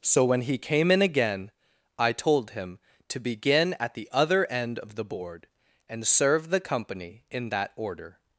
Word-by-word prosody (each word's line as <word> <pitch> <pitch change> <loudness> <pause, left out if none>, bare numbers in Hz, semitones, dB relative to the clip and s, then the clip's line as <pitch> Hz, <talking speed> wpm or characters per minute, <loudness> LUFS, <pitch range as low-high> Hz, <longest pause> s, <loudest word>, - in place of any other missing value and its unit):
So - - +5
when 125 0 +2
he 130 +2 -2
came 155 +6 +2
in 185 +1 +6
again, 110 - +1 0.5
I 115 0 +3
told 140 -3 0
him 95 -4 -11 0.3
to - - -5
begin 140 +9 +1
at 120 0 -5
the 110 - -11
other 175 +8 +3
end 120 -1 -4
of 105 -2 -15
the 110 - -5
board, 85 -4 -12 0.4
and 115 0 -10
serve 155 +8 +5
the 190 0 +2
company 110 - -8
in 120 -2 -6
that - - -3
order. - - -10
120 Hz, 180 wpm, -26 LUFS, 110-150 Hz, 0.5 s, in